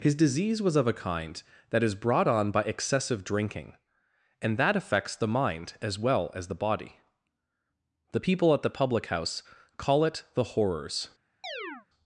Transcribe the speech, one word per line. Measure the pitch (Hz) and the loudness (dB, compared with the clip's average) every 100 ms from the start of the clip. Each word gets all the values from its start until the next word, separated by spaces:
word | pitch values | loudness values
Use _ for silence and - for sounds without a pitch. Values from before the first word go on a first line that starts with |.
His | 151 | 2
disease | 147 160 131 208 220 | 4 4 4 0 0
was | 196 | 2
of | 151 120 | 4 2
a | - | 0
kind | 98 85 82 80 - - _ | -2 -4 -4 -12 -18 -20 _
that | 117 | 2
is | 113 | 2
brought | 101 117 139 | 0 2 2
on | 190 113 104 | 4 2 2
by | 101 | 2
excessive | - - - 135 - 110 | 0 -4 0 0 0 -4
drinking, | - 104 107 - 60 - _ _ _ _ _ _ | 0 -2 0 -6 -14 -20 _ _ _ _ _ _
and | 113 110 | -2 2
that | 156 208 | 2 0
affects | - 101 - - | 0 0 0 -4
the | 110 | 0
mind | 120 131 82 85 - | 2 0 -2 -10 -8
as | 107 95 | -6 -2
well | 120 120 85 | 0 0 0
as | 92 90 | -6 -8
the | |
body. | 85 104 101 - - _ _ _ _ _ _ _ _ _ _ _ | -4 -2 -2 -6 -18 _ _ _ _ _ _ _ _ _ _ _
The | 117 | -2
people | - 185 170 | 0 2 4
at | 143 | 4
the | 113 | 0
public | - 131 113 - | 0 0 0 0
house | 85 82 - - - _ - | -4 -4 -8 -14 -20 _ -6
call | - 143 | 0 2
it | 160 - - | 2 -2 -6
the | - 120 | -4 -2
Horrors. | - 101 82 69 - - _ _ _ 698 523 381 262 _ _ | 0 0 0 -6 -8 -10 _ _ _ -12 -10 -10 -12 _ _